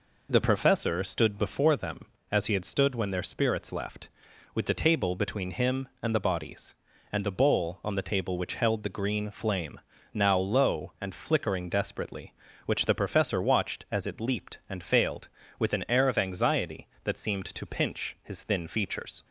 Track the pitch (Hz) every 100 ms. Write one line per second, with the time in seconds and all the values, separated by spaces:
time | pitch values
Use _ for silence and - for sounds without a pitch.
0 | _ _ - 120 - 104 160 190 92 85
1 | 95 - 110 101 104 - 151 135 85 71
2 | - _ _ 107 - 98 - - 139 120
3 | 101 92 - - 135 92 - 87 53 -
4 | - _ - - - - - - - 156
5 | 92 90 104 107 92 87 123 131 131 _
6 | 117 110 98 85 76 - - - _ _
7 | _ 104 101 92 143 113 85 87 104 98
8 | - 98 90 90 90 - 117 110 104 -
9 | 101 104 104 - 110 95 78 - _ -
10 | _ 104 101 95 95 123 127 82 82 _
11 | 98 - - 156 - 92 90 101 - -
12 | 87 - 73 _ - - - 110 - 107
13 | 98 156 156 98 107 123 - - - 107
14 | 98 - 117 123 - - - 92 - 127
15 | 87 76 - _ - - 110 101 - 123
16 | 135 113 95 90 120 151 85 80 - _
17 | - - - 98 - - 104 - 139 -
18 | - - - 95 - 95 85 113 101 -
19 | - - _